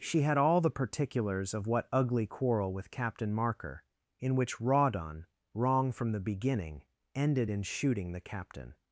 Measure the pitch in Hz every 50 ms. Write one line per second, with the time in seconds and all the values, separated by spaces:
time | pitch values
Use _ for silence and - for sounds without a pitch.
0 | - - - 165 139 151 147 143 139 156 170 180 165 156 - - 135 113 - -
1 | 143 - - 127 110 101 95 95 98 95 - 107 98 110 117 117 - _ - 131
2 | 135 120 123 120 110 - - - 135 123 117 107 98 95 95 95 92 - - -
3 | 123 113 - - 117 104 104 110 117 117 113 _ - 76 67 78 _ _ _ _
4 | _ _ _ _ 131 131 131 131 127 120 - - 117 123 135 143 143 135 101 92
5 | 82 78 78 80 80 _ _ _ _ _ _ 104 120 131 131 131 131 131 120 -
6 | 123 113 107 104 92 110 104 95 107 131 139 107 85 78 73 73 - _ _ _
7 | _ _ _ 135 143 151 147 131 117 107 104 101 98 - - - - 139 123 104
8 | 90 90 87 90 _ - - 98 90 _ - 73 62 60 69 _ _ _